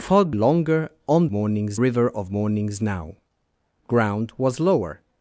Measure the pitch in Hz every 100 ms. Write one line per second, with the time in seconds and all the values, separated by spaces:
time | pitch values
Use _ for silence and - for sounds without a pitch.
0 | - 196 180 107 113 170 156 160 156 _
1 | - 160 170 101 104 104 104 101 127 120
2 | 120 110 95 104 107 104 104 101 110 92
3 | 78 - _ _ _ _ _ _ - 117
4 | 107 101 113 - 131 127 170 165 85 -
5 | _ _